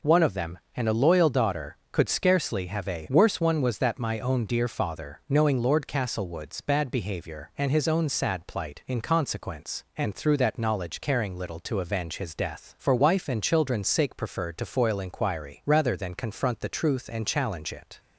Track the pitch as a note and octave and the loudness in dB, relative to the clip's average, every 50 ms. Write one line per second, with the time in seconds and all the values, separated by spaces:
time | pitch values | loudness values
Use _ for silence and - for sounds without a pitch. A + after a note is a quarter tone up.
0 | - C#3+ D#3+ F3 E3+ B2+ F#2 F#2+ E2+ E2 F2 - _ _ _ B2+ A#2 A2 A2 A2+ | 6 6 6 6 6 4 2 -2 -4 -4 -6 -12 _ _ _ -2 0 2 2 4
1 | C3 D#3 F#3 F3+ E3+ D3 A#2+ C3+ A#2 G2+ F2 E2 D2 D2 - _ _ _ - - | 4 6 6 6 4 4 4 2 2 2 0 -2 -8 -10 -12 _ _ _ 0 0
2 | C3+ - - - - F#3 F#3 F3 - - A#2+ G2 F2+ E2+ G2 G#2 F2 G2 F2 E2 | 2 2 0 2 4 4 4 4 2 -2 -4 -4 -2 -2 -4 -4 -4 -4 -6 -6
3 | D#2 - B2+ D#3 G#3+ G#3+ - - E3 E3 D#3+ D#3 C3 B2 A2+ - C3+ A#2+ - - | -4 4 6 6 6 6 4 2 0 2 2 2 2 0 0 0 0 -2 0 -2
4 | A#2+ A2 A2+ A2 - B2+ C3 B2 A#2 G2 A#2+ A#2 A#2+ B2 - - G2+ E2+ D#2+ D#2+ | -4 -4 -2 -2 0 0 0 0 0 0 0 0 0 -2 0 -2 -2 -2 -2 -6
5 | D2+ C#2+ - - _ - C3+ D3 D#3 D3 C#3 B2 A#2 B2 D3 D#3 C3 - - C#3+ | -8 -12 -12 -16 _ 2 2 4 4 4 2 2 2 2 2 2 0 -2 -4 -2
6 | C3 A#2+ - - G2 F2 F2 D#2+ D2+ D2+ - - _ - C#3+ D3 D3+ B2+ - B2+ | -2 -2 -4 -4 -4 -4 -6 -8 -8 -10 -12 -8 _ 0 0 0 0 0 -2 -4
7 | F2 G#2 G2 E2+ - E2 D#2 D2+ D2 - _ - C#3+ C3+ C#3 D#3 C#3 E3 D#3+ E3 | -2 -2 -4 -4 -6 -8 -10 -10 -12 -12 _ -2 0 2 2 2 2 2 2 2
8 | E3 C#3+ - - C#3 A2+ F#2+ E2+ - - - F#2 E2 D2+ D2 - _ - B2+ A#2+ | 0 0 -2 -2 -2 -2 -2 -4 -6 -6 -6 -6 -6 -6 -10 -12 _ -4 -4 -4
9 | - - D#3+ E3 C#3+ - - G2+ - - E2 D2+ - - - - - _ _ - | 0 2 2 2 2 -2 -6 -6 -6 -8 -8 -8 -10 -10 -10 -12 -12 _ _ -4
10 | C3 G#2+ G2 - - D3+ D3+ C3+ B2+ A2 - - A2+ A2 A2 G2 F2+ E2 - - | -4 -4 -4 0 2 2 4 4 2 0 2 0 0 0 0 0 -2 -6 -8 -6
11 | - - C3+ B2 A2 G2 F2+ F2+ F2+ E2+ E2 E2 _ - A#2+ G2 F2+ E2+ G2+ F#2 | -2 0 0 0 0 -2 -4 -6 -6 -6 -6 -10 _ -2 -2 -2 0 0 -2 -2
12 | E2+ E2+ - - F#2 E2 - - G2 E2 E2 - - - - _ - D3 C3 A#2 | -2 -4 -4 -6 -6 -8 -4 -4 -4 -4 -4 -10 -16 -20 -20 _ 2 2 4 6
13 | C3+ D#3+ F#3 F#3+ - - B2 A2 - - E3+ D#3+ D3+ A#2+ B2+ G#2+ G2 - - - | 6 4 4 2 0 -2 -2 -2 0 2 2 2 2 2 0 -2 0 0 2 0
14 | D3+ C3+ - - A#2 - - - F2+ E2+ E2+ - A2+ - - C3 A#2+ A2+ G#2+ G2 | 0 0 -2 -6 -8 -6 -4 -4 -4 -4 -4 -6 -8 -4 0 2 2 2 2 0
15 | F#2+ F#2 - - A#2 G2 F2 D#2 D2 C#2+ C#2 - _ C#3 D3+ D#3 D3 C3 F#2+ F2 | -4 -6 -2 -2 0 0 0 -2 -6 -10 -14 -8 _ 2 2 2 4 2 0 -2
16 | F#2+ F2+ F#2 - - A2 - - - B2+ A#2+ _ - B2 - - - D#3 C#3 B2 | -4 -6 -6 -4 -6 -6 -4 -2 -2 -2 -2 _ -6 -6 -4 0 0 0 0 0
17 | - - A#2 A2+ A2 - - D3+ C3+ A2+ F#2 D#2 D#2 - - C#2+ - _ - - | -4 -6 -6 -4 -4 -2 -2 -2 -2 -2 -4 -4 -6 -8 -10 -10 -14 _ -20 -20
18 | _ _ _ | _ _ _